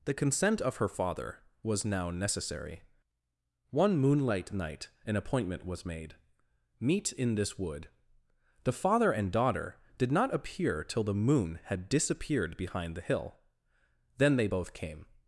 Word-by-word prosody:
The 140 - 0
consent 150 +10 +3
of 130 - -1
her 105 - +2
father 90 -3 -4 0.2
was 110 -2 0
now 95 -4 -1
necessary. 100 +4 -3 0.9
One 180 +6 +4
moonlight 135 - +3
night 80 -8 -6 0.2
an - - -1
appointment 90 0 -2
was 90 0 -8
made 80 -3 -9 0.7
meet 170 - +2
in 120 -4 0
this 100 -1 -1
wood. 80 -6 -6 0.8
The 125 - +1
father 210 - +4
and 100 - -1
daughter - - +1 0.2
did - - +2
not - - +3
appear - - -2
till 115 - -1
the 105 -1 -1
moon 105 - +2
had 95 -2 -5
disappeared 150 +2 +1
behind 90 -3 -5
the 85 - -8
hill. - - -3 0.8
Then 140 +1 +6
they 115 -4 +3
both 90 -3 -2
came. 80 -3 -11
105 Hz, 150 wpm, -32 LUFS, 90-140 Hz, 0.9 s, Then